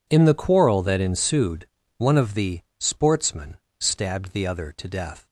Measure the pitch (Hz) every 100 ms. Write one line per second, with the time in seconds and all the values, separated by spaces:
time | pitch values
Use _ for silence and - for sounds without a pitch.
0 | _ 156 160 151 - 185 143 98 92 95
1 | 95 90 - 151 98 82 - _ _ _
2 | 120 147 113 104 95 87 _ _ - -
3 | 151 156 - 82 78 - _ _ - -
4 | 98 95 95 104 92 90 87 - 90 92
5 | 87 87 _